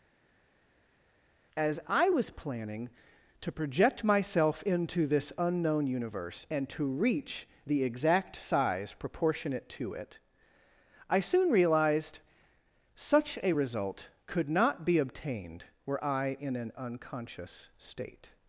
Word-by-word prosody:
"As 155 +1 0
I 350 +5 +5
was 310 - +3
planning 115 -4 -8 0.5
to - - -5
project 160 - +2
myself 185 -7 +3
into 175 -4 +1
this 145 -1 +1
unknown 165 -4 +1
universe 115 -9 -5
and 140 -3 -2
to 150 - -3
reach 240 - -1 0.2
the 145 -1 +1
exact 155 +10 +2
size 95 0 0
proportionate 160 - -2
to - - -6
it, - - -11 0.9
I 185 - +4
soon 365 - +3
realized 155 -5 +4 0.8
such 295 -1 +2
a 185 -2 +3
result 120 - -2 0.2
could 165 -4 -1
not 160 0 +3
be 175 -1 +5
obtained 115 - -4 0.2
were 140 +1 -3
I 135 -1 -1
in 135 -2 -4
an 120 -2 -6
unconscious 120 -6 -10
state. - - -12
150 Hz, 115 wpm, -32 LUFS, 130-175 Hz, 0.9 s, I